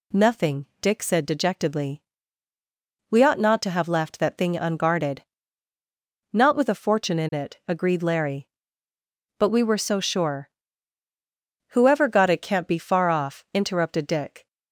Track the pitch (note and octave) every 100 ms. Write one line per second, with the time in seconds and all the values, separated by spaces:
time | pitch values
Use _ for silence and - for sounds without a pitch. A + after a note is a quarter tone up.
0 | _ G3 A3 A#3 D#3+ C#3 C#3 _ G3 G#3+
1 | - E3+ D3 D3+ F3+ F#3 E3 D3+ C#3+ C#3+
2 | _ _ _ _ _ _ _ _ _ _
3 | _ A3+ C4+ - G#3+ A3 G3+ F3 E3 E3
4 | D#3 - D#3 - F3 F3 E3 D#3+ E3 E3+
5 | D3 C3+ _ _ _ _ _ _ _ _
6 | _ _ _ G#3 C4+ C#4+ B3+ G3+ - A3
7 | - E3 D#3+ D3+ C#3 - - E3+ F3+ F3+
8 | E3+ E3 D3 C#3 - _ _ _ _ _
9 | _ _ _ _ G#3+ A#3 A3+ G#3+ - G3+
10 | - G3 D#3+ C#3 C#3 _ _ _ _ _
11 | _ _ _ _ _ _ _ B3 B3+ C#4+
12 | D4+ D4 F#3 E3 - F#3+ E3 E3+ - F#3
13 | F3+ D#3+ C#3 - _ G3+ G3+ F3+ E3 E3
14 | D3 D#3 C#3 - _ _ _